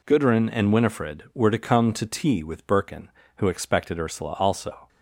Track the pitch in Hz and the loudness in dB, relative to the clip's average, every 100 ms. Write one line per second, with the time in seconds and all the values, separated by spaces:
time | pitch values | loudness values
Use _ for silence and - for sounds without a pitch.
0 | - 151 135 113 113 113 104 110 117 - | 2 2 4 4 2 0 2 4 2 -2
1 | 76 78 - - 110 110 - 120 117 110 | -10 -12 -16 0 2 2 2 2 2 0
2 | 107 - 165 101 78 78 - 98 - 80 | -6 -4 -2 -2 -4 -12 0 0 0 -16
3 | - _ _ - 98 85 - 90 - 85 | -18 _ _ -4 -2 -2 -2 -2 -2 -8
4 | 80 - 78 - 98 95 - - - _ | -6 -8 -10 -2 -2 -2 -8 -14 -20 _